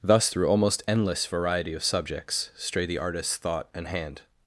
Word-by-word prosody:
Thus 110 +1 +7
through 90 - +1
almost 100 0 +4
endless 105 -4 +1
variety 85 -1 -1
of 80 - -7
subjects - - -1
stray 90 - -2
the 85 0 -3
artist's 85 -2 -1
thought - - -4
and 85 0 -9
hand. 80 -6 -6
90 Hz, 175 wpm, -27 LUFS, 85-100 Hz, -, Thus